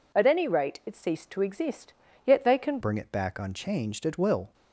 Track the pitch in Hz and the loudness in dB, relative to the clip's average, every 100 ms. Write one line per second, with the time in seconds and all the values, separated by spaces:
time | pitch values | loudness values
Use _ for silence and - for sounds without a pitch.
0 | _ - 220 330 311 165 139 - - - | _ 2 4 4 2 0 0 -6 -14 -8
1 | - 160 - - 196 190 320 - - _ | -6 -6 -6 -4 -4 -2 -6 -6 -16 _
2 | _ _ - 269 247 269 294 277 107 104 | _ _ 4 4 6 2 0 -2 -2 -2
3 | - 101 92 - 98 92 - 196 110 101 | -4 -4 -4 -4 -10 -8 -6 -4 -4 -4
4 | 160 - 196 120 98 _ _ | -6 -2 0 0 -4 _ _